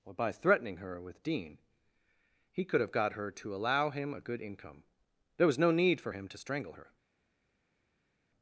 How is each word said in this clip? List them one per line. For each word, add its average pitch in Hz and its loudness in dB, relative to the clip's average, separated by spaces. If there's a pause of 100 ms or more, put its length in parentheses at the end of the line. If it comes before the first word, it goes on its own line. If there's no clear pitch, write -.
"Or, 101 -14
by 113 0
threatening 117 2
her 90 -8
with 90 -14
Dean 90 -4 (920)
he 185 -2
could 147 2
have 104 -2
got 107 2
her 104 -4
to 101 -8
allow 131 2
him 143 -4
a 110 -8
good 117 -6
income. 92 -12 (540)
There 175 6
was 131 4
no 170 6
need 170 4
for 104 -8
him 98 -8
to - -14
strangle 127 -6
her." - -18 (1500)